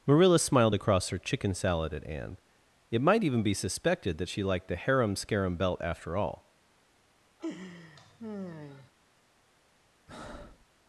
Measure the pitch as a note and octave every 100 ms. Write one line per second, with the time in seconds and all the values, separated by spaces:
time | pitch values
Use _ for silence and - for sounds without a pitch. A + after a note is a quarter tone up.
0 | - D3 F#3 E3+ - C3+ A2+ G#2 - F#2+
1 | - F#2+ - C3+ G#2 F2+ F#2+ E2+ D#2+ D2+
2 | - D#2 A1 - _ _ _ _ _ A2+
3 | D3 A3+ F3 A#2+ G#2 G2 - - E3 F3+
4 | G2 D#2 F#2 - G2 F#2 - F2+ - C3+
5 | A2 F#2+ - A2 F#2 F2 F#2 E2+ E2+ E2
6 | - F2 F2 - _ _ _ _ _ _
7 | _ _ _ _ E4 E3+ F#3 F3 E3 D3+
8 | - _ A3+ G3+ F#3 D#3+ D3 C#3 C3+ _
9 | _ _ _ _ _ _ _ _ _ _
10 | _ - - - - - _ _